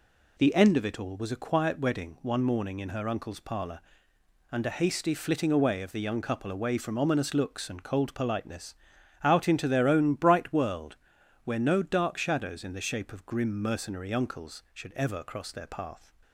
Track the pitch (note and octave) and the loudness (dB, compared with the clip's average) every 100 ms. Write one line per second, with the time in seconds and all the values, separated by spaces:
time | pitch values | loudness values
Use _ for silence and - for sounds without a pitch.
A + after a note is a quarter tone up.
0 | _ _ _ _ C#3 - G#3 D3 G#2 - | _ _ _ _ 4 8 6 6 0 -4
1 | F#2+ F#2+ A2 B2 - D#3+ D#3+ D#3 C3 A2 | -8 -6 -6 -6 -2 0 0 0 -2 -2
2 | E2+ E2 B2 B2 B2+ A#2 G2 F#2+ F#2+ G#2+ | -8 -8 -2 0 2 0 -2 -6 -6 -6
3 | A2 A2+ - G2 - A2 F2 E2+ _ _ | -4 -4 -6 -12 -8 -6 -6 -10 _ _
4 | _ _ _ _ _ A#2+ A#2 - F3 - | _ _ _ _ _ -4 -4 0 -2 0
5 | E3 D3 - D#3+ E3 D3+ C#3 F#2+ F#2+ A2 | -4 -4 -2 0 2 4 4 0 -4 -4
6 | G#2+ A#2 G#2+ A#2+ G2+ F#2+ A#2 B2 - A2 | -2 -2 -2 -4 -4 -4 -2 -2 -2 0
7 | D3+ D3 C#3+ C#3+ C3 - - F#2 - C#3 | 2 2 2 0 0 -4 -10 -12 -2 0
8 | C3+ - B2+ G#2+ - F2+ - - _ - | 0 -2 -2 -2 -4 -14 -16 -20 _ -20
9 | _ _ C#3 E3 F3 D#3+ C#3+ C3 B2+ D#3 | _ _ 4 4 4 2 4 4 6 6
10 | D3+ C#3 E3+ F3 - D#3 A#2+ F2 D2+ - | 4 4 6 6 4 0 0 -2 -8 -18
11 | _ _ _ _ - A#2 A#2+ F#3 F#3 F#3 | _ _ _ _ -4 0 4 2 2 0
12 | F3 - - D3 F#2 E2+ F#2+ F#2 - A#2 | 0 -2 -2 0 -2 -8 -8 -6 -4 -4
13 | F#2+ G2+ - A#2 A#2 G#2 G#2+ A2 - F#2 | -6 -12 -4 0 0 0 0 -2 -4 -6
14 | F#2+ A#2+ B2 - D#2 - _ - G2 - | -2 -2 -2 -4 -12 -16 _ -16 -12 -4
15 | C3+ F#2 - G#2 - - E2+ - E2+ - | -4 -4 -8 -10 -10 -12 -12 -10 -10 -12
16 | - _ _ | -20 _ _